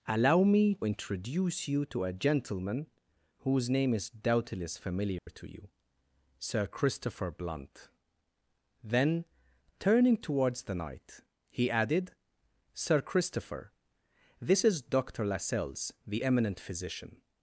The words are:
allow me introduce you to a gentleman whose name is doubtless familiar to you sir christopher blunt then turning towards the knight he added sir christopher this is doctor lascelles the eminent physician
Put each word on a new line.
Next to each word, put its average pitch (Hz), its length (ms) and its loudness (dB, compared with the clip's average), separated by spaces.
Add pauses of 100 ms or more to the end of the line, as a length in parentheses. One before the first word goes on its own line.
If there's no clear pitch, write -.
allow 127 360 4
me 202 420 6
introduce 113 800 -2
you 143 200 0
to 95 180 -2
a 92 80 -2
gentleman 117 760 0 (500)
whose 131 320 0
name 135 240 2
is - 160 -4
doubtless 113 640 -2
familiar 95 540 -4
to - 160 -16
you - 240 -16 (680)
sir 104 280 -2
christopher - 640 -2
blunt 80 580 -8 (960)
then 143 400 0 (540)
turning 240 400 6
towards 131 460 0
the 98 100 -4
knight 76 460 -8 (280)
he 123 220 0
added 120 420 0 (640)
sir 151 260 2
christopher - 720 -4 (680)
this 175 240 2
is 185 200 2
doctor 127 440 -2
lascelles 95 680 -4 (120)
the 101 160 -2
eminent 120 380 0
physician 85 640 -10 (200)